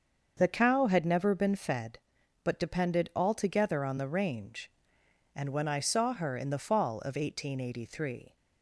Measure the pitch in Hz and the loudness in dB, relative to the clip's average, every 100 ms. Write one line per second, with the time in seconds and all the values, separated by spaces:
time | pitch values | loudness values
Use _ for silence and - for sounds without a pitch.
0 | _ _ _ - 180 - 240 262 262 180 | _ _ _ 0 0 4 4 6 4 4
1 | 165 175 202 185 202 196 - 127 113 - | 4 2 2 2 2 0 -2 -4 -4 -14
2 | _ _ _ _ - 160 170 180 180 175 | _ _ _ _ -4 0 -2 0 2 2
3 | 170 - 185 226 196 202 208 151 139 135 | 0 0 0 0 0 2 2 0 -2 -2
4 | 135 175 196 117 101 113 - _ _ _ | -2 0 -2 -4 -8 -14 -16 _ _ _
5 | _ _ _ - 139 143 156 143 - 226 | _ _ _ -8 -4 -2 -2 -2 0 0
6 | 240 233 160 123 139 143 - 214 147 110 | 0 -2 -4 -4 -4 -4 0 2 2 -2
7 | - 139 147 - 143 135 123 117 113 - | -6 -4 -4 -4 -6 -4 -6 -6 -10 -6
8 | 147 120 - _ _ _ | -6 -6 -14 _ _ _